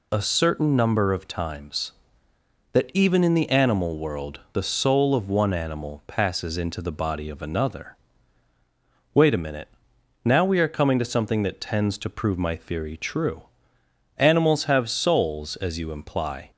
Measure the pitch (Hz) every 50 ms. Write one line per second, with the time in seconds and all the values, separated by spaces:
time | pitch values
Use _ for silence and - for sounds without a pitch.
0 | _ _ - 104 - - - - 165 170 - - 156 151 143 127 117 113 110 107
1 | 101 95 95 92 - - - - 85 80 76 73 73 73 - - - - _ _
2 | _ _ _ _ _ _ _ _ _ _ _ _ _ _ _ - - - - 190
3 | 196 190 180 180 180 170 170 165 156 - 131 135 135 127 107 95 90 85 80 78
4 | 78 78 73 71 71 71 71 - - _ _ 101 92 - - - - 135 135 139
5 | 139 139 139 123 98 95 98 104 104 101 92 85 82 80 78 76 73 73 73 73
6 | _ - - - 104 92 87 - - 82 80 87 85 85 85 - 82 85 78 82
7 | 80 80 78 76 76 76 73 71 76 76 78 101 131 127 104 73 73 - - _
8 | _ _ _ _ _ _ _ _ _ _ _ _ _ _ _ _ _ _ _ _
9 | _ _ _ 139 156 151 117 95 78 78 76 76 - _ _ _ _ _ _ _
10 | _ _ _ _ _ 117 127 156 185 190 196 180 165 151 - - 147 139 131 123
11 | 120 - - 120 110 101 113 107 104 95 - - - - - 107 104 104 101 -
12 | - 101 - - - 107 95 85 90 82 85 85 - - 87 82 78 78 78 -
13 | - - - 160 165 120 80 80 - _ _ _ _ _ _ _ _ _ _ _
14 | _ _ _ - 135 151 165 165 165 160 156 143 - - 139 135 117 113 - -
15 | - 175 170 135 92 78 76 76 76 - - - 95 87 80 82 82 78 78 76
16 | 73 - - 92 78 73 69 65 60 - _